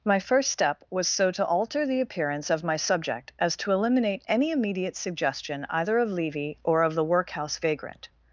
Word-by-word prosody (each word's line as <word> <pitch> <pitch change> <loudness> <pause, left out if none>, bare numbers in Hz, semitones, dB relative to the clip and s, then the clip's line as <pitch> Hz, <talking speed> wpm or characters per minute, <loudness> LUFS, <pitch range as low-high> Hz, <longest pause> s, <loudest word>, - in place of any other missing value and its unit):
My 200 -3 +4
first 260 +8 +2
step 145 - 0
was 185 -2 -1
so 190 -1 +4
to 195 +2 -1
alter 225 - 0
the 260 -2 0
appearance 150 - -3
of 165 -1 +1
my 160 -2 0
subject 155 - -1
as 170 - +1
to 195 - -3
eliminate 210 0 +2
any 275 +9 +2
immediate 195 - -1
suggestion 145 -4 -3
either 165 +8 +1
of 240 -2 +2
Levy 155 -5 -4
or 165 0 +3
of 160 -1 +2
the 160 - +2
workhouse 165 -3 -1
vagrant. 155 -3 -4
180 Hz, 185 wpm, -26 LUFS, 155-215 Hz, -, My